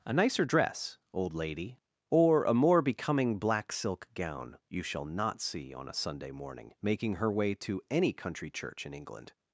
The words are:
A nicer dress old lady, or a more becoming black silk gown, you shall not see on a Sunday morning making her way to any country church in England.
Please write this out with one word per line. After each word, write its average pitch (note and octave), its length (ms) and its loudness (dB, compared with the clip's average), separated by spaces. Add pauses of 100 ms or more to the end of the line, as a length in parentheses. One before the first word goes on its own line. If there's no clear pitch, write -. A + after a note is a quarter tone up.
A A2+ 100 -4
nicer F#3+ 320 4
dress - 520 0 (160)
old F2 220 -2
lady, D#2+ 420 -4 (320)
or D#3+ 340 6
a A#2 120 4
more E3 260 6
becoming C3 560 2
black G#2+ 340 0
silk - 440 -4
gown, C2+ 420 -6 (120)
you F2 120 -4
shall D#2 220 -6
not F#2+ 380 -4
see C2+ 320 -8
on C2 160 -10
a - 40 -12
Sunday C#2 380 -6
morning C2+ 500 -12
making G#2 340 0
her G#2+ 140 2
way G#2 260 2
to G2 340 -4
any D#3 240 2
country E2 360 -8
church - 360 -10
in C#2+ 80 -10
England. A1+ 400 -14 (200)